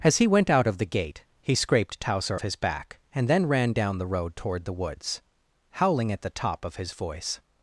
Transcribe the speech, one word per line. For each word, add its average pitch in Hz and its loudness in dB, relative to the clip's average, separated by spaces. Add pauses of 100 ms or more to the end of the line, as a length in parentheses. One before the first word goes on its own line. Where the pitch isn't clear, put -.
As 156 6
he 233 6
went 202 4
out 131 6
of 98 -2
the 107 0
gate 85 -4 (180)
he 135 0
scraped - 0
Towser 98 -2
his 101 -6
back, - -6 (160)
and 123 0
then 175 4
ran 127 2
down 101 0
the 90 -4
road 87 -4
toward 90 -6
the 95 -6
woods, 87 -6 (500)
howling 131 0
at 98 -6
the 95 -6
top - -6
of 87 -8
his 90 -8
voice. - -8 (220)